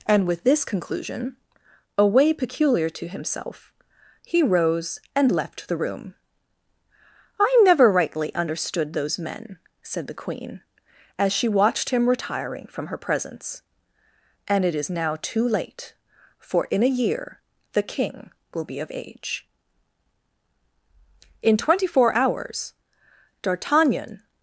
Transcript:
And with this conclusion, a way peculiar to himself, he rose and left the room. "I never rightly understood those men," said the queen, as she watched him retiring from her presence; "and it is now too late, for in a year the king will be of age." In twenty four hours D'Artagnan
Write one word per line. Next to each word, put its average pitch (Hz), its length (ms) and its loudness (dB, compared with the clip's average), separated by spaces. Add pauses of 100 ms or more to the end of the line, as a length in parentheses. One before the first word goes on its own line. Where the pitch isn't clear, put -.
And 202 220 4
with 175 160 -2
this 285 220 2
conclusion, - 680 -6 (600)
a 208 80 6
way 269 280 4
peculiar 254 560 0
to - 180 -8
himself, - 640 -10 (540)
he 339 180 2
rose 170 560 2 (160)
and 277 160 4
left - 360 -4
the 170 100 -2
room. 147 380 -6 (1200)
"I 494 240 6
never 294 280 8
rightly 156 420 0
understood 160 600 -4
those 151 260 -4
men," - 400 -10 (240)
said 160 240 -6
the - 120 -10
queen, - 420 -8 (580)
as 196 140 2
she - 140 -2
watched 202 420 2
him 240 200 2
retiring 135 580 -4
from 151 200 -10
her 156 100 -8
presence; - 640 -6 (880)
"and 196 180 2
it 170 100 0
is 147 140 -4
now 165 320 -2
too 233 260 -2
late, - 460 -4 (460)
for - 320 0
in 196 100 2
a 262 140 2
year - 460 -2 (320)
the 202 100 2
king - 480 -6 (220)
will 165 120 -4
be 135 140 -8
of 156 120 -8
age." - 560 -10 (2000)
In 220 140 6
twenty 370 300 0
four 247 280 4
hours - 580 -2 (680)
D'Artagnan 190 840 0 (200)